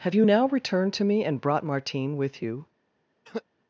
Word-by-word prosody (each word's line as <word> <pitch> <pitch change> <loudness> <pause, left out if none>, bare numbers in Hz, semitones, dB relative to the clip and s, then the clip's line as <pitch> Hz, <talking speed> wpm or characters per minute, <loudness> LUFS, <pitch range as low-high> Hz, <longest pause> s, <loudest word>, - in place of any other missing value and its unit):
Have 180 +1 -2
you 220 +1 +6
now 215 +4 +6
returned 200 -8 0
to 205 - -1
me 205 +2 +2
and 145 -6 -3
brought 150 +3 0
Martine 140 -1 -4
with 135 0 -5
you?" 120 +7 -7
155 Hz, 180 wpm, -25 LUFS, 140-205 Hz, -, you